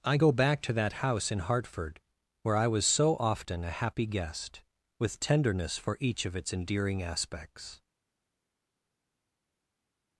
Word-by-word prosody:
I 145 +3 +3
go 155 +1 +7
back 145 +2 +3
to 125 - -2
that 110 -1 -1
house 125 -7 +1
in 110 - -2
Hartford, 90 -5 -3 0.4
where 110 -2 +1
I 110 +2 +3
was 105 -4 +3
so 150 +8 +6
often 105 -7 -2
a 85 +6 -6
happy 115 +1 -1
guest, 95 -7 -6 0.3
with 115 0 -2
tenderness 115 - +2
for 105 -1 -4
each 125 -6 -1
of 95 -2 -5
its 90 - -5
endearing 95 +1 -2
aspects. 85 -2 -6
110 Hz, 140 wpm, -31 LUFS, 95-125 Hz, 0.4 s, go